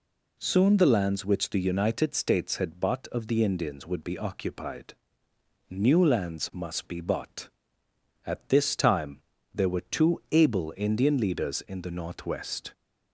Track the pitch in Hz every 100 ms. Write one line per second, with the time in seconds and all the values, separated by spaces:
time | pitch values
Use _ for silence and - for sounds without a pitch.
0 | _ _ _ _ - 180 196 208 170 110
1 | 98 98 98 101 - 98 92 92 107 117
2 | 156 - - 98 - - 87 87 95 123
3 | - 123 110 113 107 90 80 69 - 87
4 | 85 90 104 - 90 - 73 64 - -
5 | _ _ _ _ _ _ _ 95 110 165
6 | 175 117 87 80 - 90 85 - - 85
7 | 85 80 - - - _ _ _ _ _
8 | _ _ - 87 _ 139 - - 127 92
9 | 73 71 _ _ _ - 95 90 _ -
10 | 160 170 _ 156 151 98 80 - 104 107
11 | 139 143 101 85 76 69 - 95 87 87
12 | 85 85 87 78 - - - _ _ _
13 | _